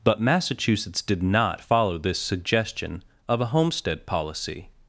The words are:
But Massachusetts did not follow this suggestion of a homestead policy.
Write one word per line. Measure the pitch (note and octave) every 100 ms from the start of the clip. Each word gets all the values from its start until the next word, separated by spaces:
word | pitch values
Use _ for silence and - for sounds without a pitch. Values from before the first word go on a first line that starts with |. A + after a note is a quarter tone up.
But | A2+ G#2
Massachusetts | A#2+ F3+ - - - G#2 G2+ -
did | - F#2+
not | F#2 G#2+ G#2+ E2
follow | - A2+ G#2 E2+
this | F#2 E2+
suggestion | - F#2 F2 A2+ A2 - E2 D#2+ - _ -
of | A#2
a | A#2+
homestead | D#3 E3 - F#2 D#2 -
policy. | F2 D#2 D#2 - E2 F2+ _